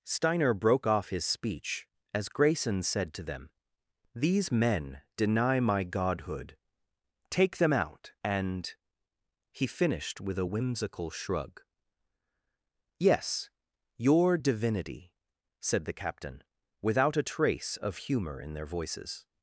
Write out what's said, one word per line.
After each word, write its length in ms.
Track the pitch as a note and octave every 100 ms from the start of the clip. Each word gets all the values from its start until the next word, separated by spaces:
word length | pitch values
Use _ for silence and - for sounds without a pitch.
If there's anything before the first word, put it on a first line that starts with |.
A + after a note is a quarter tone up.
Steiner 500 | - - E3 E3+ C#3
broke 320 | G2+ A2 C3+
off 240 | A2 G#2+ -
his 160 | F#2
speech 640 | - - A#2 D#2 - - - _ _
as 160 | G#2 G2+
Grayson 540 | - D3 E3 - G2
said 300 | F2 G#2+ E2+
to 100 | -
them: 280 | D#2+ C#2 C#2 _ _ _ _ _ _
"These 380 | A#2 D3+ G3 F#3+
men 500 | A#2 A#2 F#2+ C#2 C2+ _
deny 440 | - G#2+ A2 B2 C3
my 240 | A#2 G2+
godhood. 760 | F2+ G2 F#2 F2 - C#2+ - - _ _ _ _ _ _ _
Take 280 | - F#3 -
them 140 | E3
out 400 | C3+ D#2 - - _
and" 520 | G#2+ G2 F#2+ F#2 - - _ _ _ _ _ _ _
he 160 | - C3+
finished 520 | - F3 E2 - -
with 180 | G2+ F#2
a 80 |
whimsical 680 | F2+ G#2+ B2+ A#2+ G#2+ - E2
shrug. 520 | - - F2 C2 - _ _ _ _ _ _ _ _ _ _ _ _ _ _
"Yes, 520 | F#3 D3 - - - _ _ _ _ -
your 420 | A#2+ D#3+ F3+ F3
divinity," 760 | C3 A2 A2+ G#2 D#2 C2 F2 _ _ _ _ _
said 240 | - G#2
the 80 | D#2
captain, 500 | - F2 - D2 C2 _ _ _ _
without 360 | G#2+ A2 C#3+ D3+
a 60 |
trace 540 | C#3 - C#3+ G#2 - -
of 200 | G#2 F#2
humor 440 | - C3 D#2+ C2+
in 140 | D2
their 120 | D2+ D2+
voices. 600 | F2 D#2 - G1+ - _ _